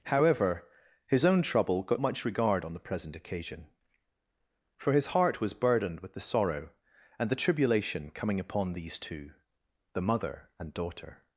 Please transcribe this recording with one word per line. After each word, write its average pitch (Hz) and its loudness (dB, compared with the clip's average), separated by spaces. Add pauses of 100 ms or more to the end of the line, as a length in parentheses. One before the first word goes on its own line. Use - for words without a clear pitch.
However, 135 2 (400)
his 131 4
own 185 6
trouble 95 2
got 117 0
much 131 -2
regard 104 2
on 82 -8
the - -12
present 82 -6
occasion; 80 -10 (1080)
for - 0
his 143 4
heart 180 2
was 101 -2
burdened 104 0
with 95 -14
the - -4
sorrow 80 0 (480)
and 113 -2
the 131 2
tribulation 117 0
coming 104 -2
upon 92 -4
these 85 -8
two, 76 -10 (600)
the 92 0
mother 95 -2
and 82 -10
daughter. 85 -8 (120)